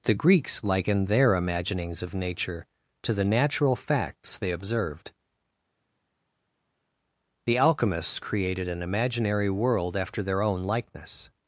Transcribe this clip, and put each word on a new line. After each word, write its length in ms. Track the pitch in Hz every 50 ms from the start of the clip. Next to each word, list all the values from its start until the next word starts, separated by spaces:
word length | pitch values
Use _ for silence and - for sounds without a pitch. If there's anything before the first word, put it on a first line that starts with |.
| -
The 100 | - 107
Greeks 500 | 110 - 170 196 165 - - - - -
likened 440 | 101 95 95 92 - 101 101 98 92
their 280 | 104 123 139 120 98
imaginings 640 | 90 90 90 87 87 90 - 98 90 85 85 85 -
of 120 | 92 85 95
nature 520 | 95 92 90 87 - - - 87 82 80 _ _ _ _ _ _ _
to 120 | - - 110
the 100 | 98 98
natural 500 | 101 107 120 139 143 - - 147 135 127
facts 640 | - - - 156 127 90 69 - _ - - - -
they 140 | - 92
observed; 580 | 87 85 95 98 113 117 98 80 73 82 _ - _ _ _ _ _ _ _ _ _ _ _ _ _ _ _ _ _ _ _ _ _ _ _ _ _ _ _ _ _ _ _ _ _ _ _ _ _ _ _ _ _ _ _ _ _ _ _
the 120 | - 117
alchemists 640 | 123 131 160 151 - 123 104 87 85 85 - - -
created 480 | - - - 104 92 92 92 92 90
an 140 | 90 87 87
imaginary 680 | 87 90 95 107 117 127 113 120 113 104 104 104 101 101
world 460 | 95 98 113 127 120 98 87 90 87
after 260 | 98 95 - - -
their 200 | 95 95 95 98
own 220 | 104 107 98 92 92
likeness. 680 | 95 107 120 - _ _ - - - - - - - _ _ _